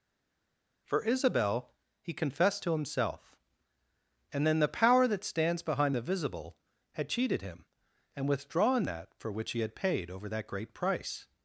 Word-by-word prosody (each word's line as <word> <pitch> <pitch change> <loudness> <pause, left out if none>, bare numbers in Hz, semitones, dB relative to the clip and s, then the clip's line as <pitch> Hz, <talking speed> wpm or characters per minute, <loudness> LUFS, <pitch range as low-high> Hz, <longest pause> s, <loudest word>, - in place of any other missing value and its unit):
For - - 0
Isabel, 220 - +1 0.3
he 170 - -6
confessed 170 +8 +1
to 170 - +1
himself; 155 -4 -3 0.9
and 145 +2 +1
then 155 0 +4
the 150 - +5
Power 250 - +6
that 205 -3 -2
stands 170 -1 0
behind 145 -4 +1
the 120 - 0
visible 185 +8 -4 0.3
had - - -4
cheated 250 +1 +1
him 90 -3 -11 0.5
and 140 +1 -2
withdrawn 170 - +2
that 85 - -6
for 110 - -5
which 110 +2 -4
he 120 - -2
had 110 -1 -2
paid 175 - -1
over 95 +3 -9
that 110 0 -4
great 100 +3 -7
price. - - -2
150 Hz, 155 wpm, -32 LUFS, -, 0.9 s, Power